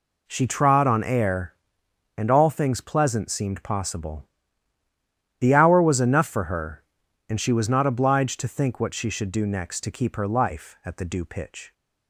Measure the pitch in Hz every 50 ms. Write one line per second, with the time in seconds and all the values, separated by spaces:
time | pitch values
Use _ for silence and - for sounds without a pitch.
0 | _ _ _ _ _ _ - - 131 117 - - 147 139 139 139 143 135 113 110
1 | - 92 127 123 110 98 92 92 90 - _ _ _ _ _ _ _ _ _ _
2 | _ _ _ - 110 110 127 143 156 156 - - 151 135 123 - - - - 156
3 | 151 139 113 110 92 - - - 107 98 98 - _ - 110 101 92 - - 85
4 | 78 80 76 73 - _ _ _ _ _ _ _ _ _ _ _ _ _ _ _
5 | _ _ _ _ _ _ _ _ 123 123 139 143 156 170 175 180 170 160 143 123
6 | 127 123 131 151 160 - - 113 87 80 90 85 78 78 78 _ _ _ _ _
7 | _ _ _ _ _ - 110 107 - 127 120 113 110 104 127 131 139 143 120 117
8 | 131 135 135 135 135 123 - - - 117 - - 143 131 - - 113 104 - -
9 | - 110 - - 107 95 90 110 107 101 101 95 87 - - - - 107 - -
10 | 123 113 - - 101 101 110 123 123 98 85 76 - - - _ _ 92 85 -
11 | 95 85 98 90 85 _ - - 80 - - - - - _ _ _ _ _ _
12 | _